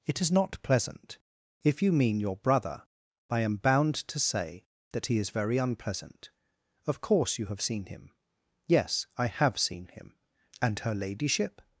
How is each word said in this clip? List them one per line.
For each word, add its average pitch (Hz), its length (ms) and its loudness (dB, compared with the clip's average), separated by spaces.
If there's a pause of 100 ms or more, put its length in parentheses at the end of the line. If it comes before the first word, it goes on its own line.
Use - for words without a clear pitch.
"It - 160 -2
is 165 100 0
not 190 320 2
pleasant." - 560 -2 (440)
"If 147 180 2
you 196 100 4
mean 120 280 4
your 101 180 -2
brother, 127 460 0 (460)
I 117 120 0
am 107 160 0
bound 139 380 4
to - 240 -8
say, 90 440 -4 (280)
that 117 140 -4
he 117 120 2
is 104 120 0
very 110 280 -2
unpleasant. 117 720 -6 (560)
Of - 160 -2
course - 360 2
you 113 100 -4
have 98 140 -8
seen 107 240 -4
him?" - 300 -16 (520)
"Yes; - 380 2 (120)
I 120 100 0
have 123 320 0
seen 90 280 -4
him." - 280 -20 (460)
"And 110 180 0
her 110 160 -2
ladyship?" 107 680 -4 (200)